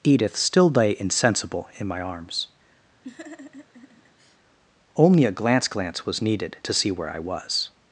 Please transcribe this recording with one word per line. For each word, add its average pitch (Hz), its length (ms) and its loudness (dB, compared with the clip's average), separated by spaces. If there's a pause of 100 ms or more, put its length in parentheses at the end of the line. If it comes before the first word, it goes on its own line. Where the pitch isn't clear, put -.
Edith 123 320 2
still - 340 4
lay 113 300 4
insensible 92 760 -2
in 110 100 -8
my 90 160 -6
arms. 85 460 -8 (2500)
Only 165 280 6
a 107 80 2
glance 117 360 0
glance 92 360 -6
was 95 160 -6
needed 104 440 -4
to 104 100 -6
see - 160 -2
where 87 200 -6
I 82 100 -10
was. - 500 -8 (220)